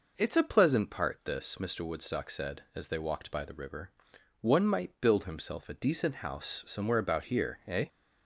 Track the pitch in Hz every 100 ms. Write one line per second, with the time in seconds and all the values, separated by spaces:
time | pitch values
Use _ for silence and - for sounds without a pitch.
0 | _ - 233 330 320 - 170 123 101 -
1 | 76 - - 71 - - 92 - 82 78
2 | - 76 - - 71 71 - - - 80
3 | 78 73 - 76 71 71 69 76 90 _
4 | _ - _ _ 110 151 208 190 - _
5 | 117 104 - 80 - 78 - 80 127 165
6 | 160 135 82 69 - - - - 104 117
7 | 87 80 - 123 67 - - 90 143 _
8 | _ _